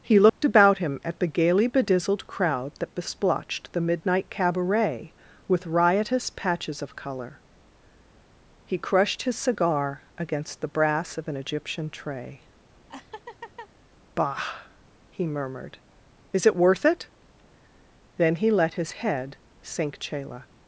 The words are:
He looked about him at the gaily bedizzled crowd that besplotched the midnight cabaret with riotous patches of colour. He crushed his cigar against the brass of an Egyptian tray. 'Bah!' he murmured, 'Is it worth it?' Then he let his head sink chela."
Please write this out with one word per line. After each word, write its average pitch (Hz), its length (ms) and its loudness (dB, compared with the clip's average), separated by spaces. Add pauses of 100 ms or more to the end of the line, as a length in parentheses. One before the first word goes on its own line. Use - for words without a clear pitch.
He 208 180 6
looked 208 240 6
about 202 360 6
him 143 240 -2
at 160 160 -6
the 180 80 0
gaily 175 400 2
bedizzled 202 580 0
crowd 147 540 -2
that - 160 -8
besplotched - 760 -4
the 175 100 -2
midnight 175 500 0
cabaret 180 840 0 (340)
with 180 200 0
riotous 175 640 2
patches 175 520 -4
of - 140 -10
colour. 131 440 -10 (1300)
He - 120 -4
crushed - 460 0
his 247 140 -2
cigar 147 680 0 (140)
against 156 440 -6
the 151 60 -6
brass 156 500 0
of 156 100 -8
an 147 100 -6
Egyptian 151 520 -6
tray. 131 560 -10 (1700)
'Bah!' 139 280 -4 (680)
he 180 160 -4
murmured, 135 520 -8 (560)
'Is 190 120 0
it 220 100 4
worth 180 280 4
it?' 330 240 2 (1080)
Then 165 180 4
he 220 160 2
let 170 220 2
his 165 180 -4 (120)
head 139 340 -4 (240)
sink - 380 -4
chela." 135 480 -10 (200)